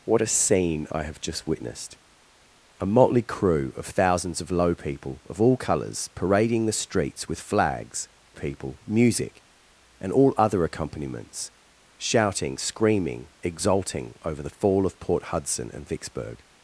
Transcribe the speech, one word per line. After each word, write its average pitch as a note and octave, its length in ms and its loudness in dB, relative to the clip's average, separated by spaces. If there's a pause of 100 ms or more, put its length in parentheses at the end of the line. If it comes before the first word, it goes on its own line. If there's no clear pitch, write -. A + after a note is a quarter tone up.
What A2+ 180 2
a A2 60 2
scene E2+ 640 2
I D#2 120 -4
have D2+ 180 -10
just - 240 -8
witnessed! - 540 -6 (800)
A G2 80 -2
motley A#2 340 6
crew D#2 560 0
of - 80 -10
thousands F2+ 560 0
of D#2+ 80 -10
low F2 240 2
people C#2 560 -8
of - 100 -8
all B2 180 6
colors A1+ 580 -2
parading A2+ 500 2
the A2 60 0
streets - 560 -4
with D#2+ 120 -6
flags, C#2 720 -2 (220)
people, C#2 540 -8
music, A2 600 2 (560)
and F#2+ 120 -4
all C3+ 240 6
other G#2+ 280 2
accompaniments, D2 880 -8 (460)
shouting, F#2+ 600 0
screaming, F2+ 720 0 (160)
exulting E2+ 800 -2
over D2+ 180 -6
the C#2+ 160 -10
fall G2 280 4
of - 120 -4
Port - 260 -2
Hudson C#2 480 -6
and - 140 -14
Vicksburg. A#1 560 -10 (220)